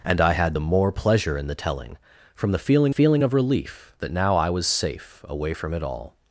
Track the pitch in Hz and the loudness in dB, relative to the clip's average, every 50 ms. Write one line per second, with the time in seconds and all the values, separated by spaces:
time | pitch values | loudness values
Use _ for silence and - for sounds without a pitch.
0 | - - 92 85 82 82 82 82 85 82 78 76 78 78 90 95 98 98 95 - | 0 0 2 4 4 4 4 2 0 0 0 -2 0 2 2 2 2 2 -2 0
1 | - 107 113 110 - 85 73 71 71 71 71 - - 82 71 67 58 - - - | 2 4 4 4 2 -2 -4 -4 -4 -6 -8 -6 -4 -6 -6 -6 -8 -14 -18 -20
2 | _ _ _ _ - _ _ - - 101 95 85 - - 139 147 147 139 139 - | _ _ _ _ -20 _ _ -4 -2 0 0 0 2 2 4 4 4 2 2 4
3 | 147 156 151 143 139 123 131 135 127 131 139 90 - - - - - - _ _ | 4 4 4 2 2 2 2 0 2 2 0 -2 -2 -6 -16 -18 -20 -20 _ _
4 | - - 82 90 95 98 98 85 78 85 90 90 85 - - - - 80 65 - | -8 -4 -2 0 2 2 2 2 2 2 0 -2 -2 -2 -4 -2 -4 -4 -6 -8
5 | - - - - - - 71 73 76 78 80 - - 78 82 82 78 67 62 58 | -14 -20 -20 -20 -12 -10 -8 -6 -4 -6 -6 -6 -6 -6 -6 -6 -6 -6 -8 -10
6 | 58 - _ _ _ _ | -12 -16 _ _ _ _